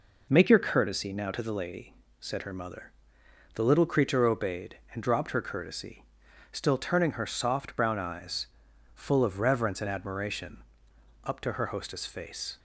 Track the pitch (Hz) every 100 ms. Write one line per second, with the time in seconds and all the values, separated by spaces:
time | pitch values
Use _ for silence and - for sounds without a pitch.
0 | _ _ - 143 185 220 - 143 101 95
1 | 101 98 98 98 113 104 87 92 - -
2 | _ _ - 98 101 92 90 92 - _
3 | _ _ - - - - 113 147 165 -
4 | 139 131 120 110 98 87 95 - - 117
5 | 120 120 156 127 - 95 87 - 98 -
6 | - _ - - - - 151 135 - 175
7 | 165 - 107 - 123 139 - - 113 107
8 | 87 85 90 - - - - - - -
9 | - 139 117 92 117 131 110 95 101 98
10 | 98 95 101 - 87 - - _ - -
11 | - - - 135 127 113 113 101 - 92
12 | - - 82 - - -